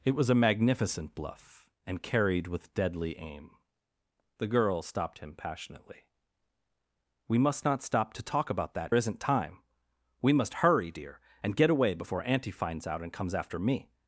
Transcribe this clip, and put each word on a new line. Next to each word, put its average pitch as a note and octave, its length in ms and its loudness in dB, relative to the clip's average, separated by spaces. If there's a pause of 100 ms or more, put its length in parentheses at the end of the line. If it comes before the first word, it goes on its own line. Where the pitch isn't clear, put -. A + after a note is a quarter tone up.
It C3+ 120 2
was C3 160 2
a A#2+ 140 6
magnificent G#2+ 680 0
bluff - 560 -12 (160)
and F#2 160 -6
carried F#2 460 2
with F2 260 -8
deadly E2+ 460 -2
aim. D2 320 -14 (880)
The A2 80 -4
girl G#2 340 2
stopped - 380 -6
him D#2 160 -12
passionately: - 720 -12 (1200)
"We A2+ 100 2
must C#3 260 2
not C#3 200 0
stop A2 300 0
to - 100 -10
talk - 260 -2
about F2 240 -2
that E2+ 220 -2
isn't A2+ 320 0
time. A#2+ 360 -2 (580)
We C#3 140 4
must B2 260 0
hurry, B2 300 4
dear, C#2+ 300 -12 (220)
and G2+ 140 -2
get D#3 140 6
away B2+ 240 4
before F2+ 300 -4
auntie B2+ 340 -4
finds E2 280 -4
out E2 140 -4
and E2+ 100 -10
comes F#2 220 -4
after F2 260 -4
me." C3+ 300 -2 (200)